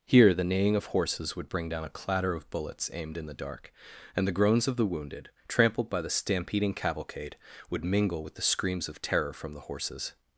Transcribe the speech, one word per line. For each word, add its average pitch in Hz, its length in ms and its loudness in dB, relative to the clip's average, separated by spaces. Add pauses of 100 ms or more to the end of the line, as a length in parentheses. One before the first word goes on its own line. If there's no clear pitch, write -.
Here 113 280 10
the 87 100 0
neighing 95 320 2
of 104 120 -2
horses - 480 -2
would 85 120 -8
bring 82 220 -4
down 80 140 -4
a 80 60 -8
clatter 92 440 -2
of 78 160 -8
bullets - 440 -6
aimed 78 240 -6
in 78 100 -6
the 76 60 -10
dark; 69 380 -10 (440)
and 95 120 2
the 98 40 2
groans 104 360 4
of 131 80 -2
the 117 100 2
wounded, 73 440 -6 (180)
trampled 113 420 2
by 92 120 0
the - 80 -4
stampeding 98 640 0
cavalcade, 78 640 -6 (320)
would 85 160 -4
mingle 90 400 0
with 80 120 -10
the - 80 -8
screams 92 460 -2
of - 140 -12
terror 76 300 0
from 76 200 -10
the 73 80 -12
horses. - 520 -8 (240)